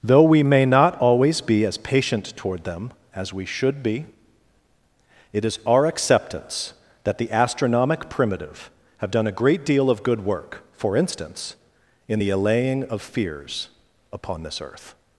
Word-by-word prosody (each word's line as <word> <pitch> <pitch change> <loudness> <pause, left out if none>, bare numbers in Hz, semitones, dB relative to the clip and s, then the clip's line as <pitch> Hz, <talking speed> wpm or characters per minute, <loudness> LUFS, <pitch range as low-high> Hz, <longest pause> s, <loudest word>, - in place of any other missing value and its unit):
Though 135 +5 +8
we 160 -1 +7
may 140 -2 +5
not 140 +7 +5
always 130 +6 +4
be 110 -1 +2
as 105 0 -3
patient 120 -1 -1
toward 95 -4 -6
them 95 +8 -9 0.2
as 95 0 -8
we 95 0 -8
should 135 +6 -2
be, 115 +6 -3 1.3
it 105 +1 -2
is 110 0 -2
our 125 +5 +5
acceptance 160 - 0 0.3
that - - -2
the 115 -1 -5
astronomic 120 +6 +1
primitive 105 - -4 0.3
have - - -6
done 110 -2 +1
a - - -2
great 135 - +1
deal 140 -3 +3
of 110 -5 0
good 120 -5 -1
work: 105 - -6
for - - -3
instance, - - -3 0.5
in 110 - -2
the 100 -1 0
allaying 120 +7 +1
of 110 -4 -7
fears 80 - -6 0.4
upon - - -9
this - - -8
earth. - - -16
120 Hz, 160 wpm, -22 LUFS, 105-135 Hz, 1.3 s, Though